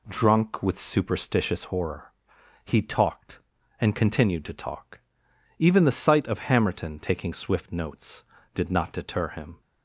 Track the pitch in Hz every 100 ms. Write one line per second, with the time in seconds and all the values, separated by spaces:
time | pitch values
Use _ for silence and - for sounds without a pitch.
0 | - - 110 110 110 - 95 - - -
1 | - 87 - 95 - 87 - 92 82 73
2 | - _ _ _ _ _ - 113 - -
3 | 95 - _ - _ _ _ _ 113 104
4 | 107 - 110 85 - - - 71 _ -
5 | _ _ _ _ _ _ 165 190 156 -
6 | - 151 143 107 - 127 101 - 82 78
7 | - 92 90 80 - 92 - 85 78 -
8 | - - _ _ _ - 82 90 80 -
9 | - - 82 - 76 76 _ _